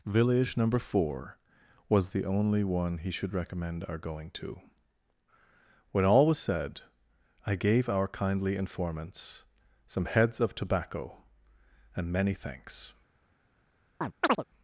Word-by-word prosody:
Village 125 +5 +3
number 115 +1 +3
four 95 -9 -2 0.5
was 100 -4 +4
the 95 0 -2
only 105 +2 +2
one 90 -2 -1
he 85 +3 -5
should 95 +2 -4
recommend 85 -2 -4
our 80 -1 -7
going 80 0 -9
to. - - -9 1.3
When 95 - +3
all 125 +9 +9
was 160 -1 +4
said, - - -2 0.6
I 100 - +1
gave 110 +6 +3
our 95 -3 +1
kindly 95 0 -1
informants 90 -3 -5 0.4
some 95 - -3
heads 115 +3 +4
of 115 -4 +1
tobacco - - -3 0.7
and 85 -2 -4
many 95 +2 +2
thanks. 95 - -8
95 Hz, 120 wpm, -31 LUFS, 90-105 Hz, 1.3 s, all